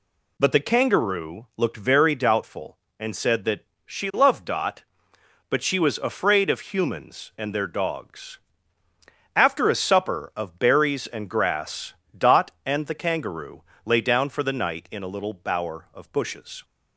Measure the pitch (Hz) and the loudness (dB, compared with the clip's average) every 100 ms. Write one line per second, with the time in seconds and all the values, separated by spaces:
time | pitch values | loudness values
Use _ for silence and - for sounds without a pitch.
0 | _ _ _ _ 135 143 - 240 262 190 | _ _ _ _ 4 4 2 2 4 2
1 | 107 92 80 90 123 - 113 - 101 139 | 2 -4 -6 -10 -14 -2 -2 0 2 4
2 | 160 139 120 110 - 87 76 _ _ _ | 4 2 2 2 0 -14 -14 _ _ _
3 | 110 101 127 117 104 104 _ _ _ - | -8 -2 0 0 0 -4 _ _ _ -8
4 | 196 196 269 123 90 82 87 - _ _ | -6 4 4 4 -4 -2 -4 -6 _ _
5 | _ _ _ _ _ 131 - 185 156 - | _ _ _ _ _ -4 -2 0 0 0
6 | 131 - 190 202 190 127 - 190 160 82 | -6 -2 2 2 2 -4 -4 -2 -2 -4
7 | - - - - 107 101 95 98 92 69 | -10 -18 -18 -8 -6 -4 -4 -2 -2 -4
8 | - - - - _ _ _ _ _ _ | -12 -20 -20 -20 _ _ _ _ _ _
9 | - _ _ - 262 - 226 127 - 185 | -20 _ _ 4 4 4 0 2 4 4
10 | 185 85 73 - 104 82 123 143 147 139 | 4 -6 -6 -10 -10 0 4 4 2 -2
11 | - 113 101 110 95 78 78 - - _ | -6 -8 -4 0 0 0 -6 -12 -14 _
12 | _ 92 123 143 185 _ 135 143 151 160 | _ 0 4 6 2 _ -4 -4 -4 -4
13 | 170 165 113 80 69 73 _ _ 104 120 | -2 -2 -4 -8 -10 -14 _ _ 0 2
14 | 120 123 139 - 135 135 90 82 - 104 | 4 0 0 -2 -4 -2 -4 -4 -10 -10
15 | 95 98 104 95 98 90 87 80 - 98 | -8 -6 -8 -8 -4 -2 -2 -8 -14 -20
16 | - 143 117 - - - _ _ _ | -6 -4 -4 -8 -16 -18 _ _ _